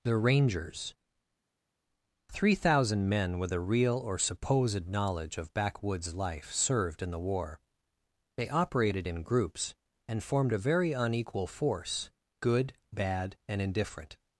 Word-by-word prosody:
The 115 -3 +2
Rangers. 115 - +2 1.3
Three 200 0 +4
thousand 130 - +4
men 95 -3 +1
with 95 0 -3
a 90 - 0
real 120 +6 +3
or 100 -8 -4
supposed 105 -2 +1
knowledge 95 -5 -3
of 80 -1 -7
backwoods 100 -4 -3
life 90 -5 -5
served 95 - +2
in 95 -2 -4
the 85 - -6
war. 90 0 -4 0.8
They 120 +1 -3
operated 110 - +1
in 85 -2 -5
groups 120 +1 0 0.3
and 110 -1 -3
formed 135 0 +1
a 110 - +1
very 165 - +3
unequal 115 -7 -1
force - - -2 0.3
good, 125 +2 +2 0.2
bad, 95 -1 -3
and 100 -1 -3
indifferent. 95 -6 -4
100 Hz, 135 wpm, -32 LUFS, 90-125 Hz, 1.3 s, Three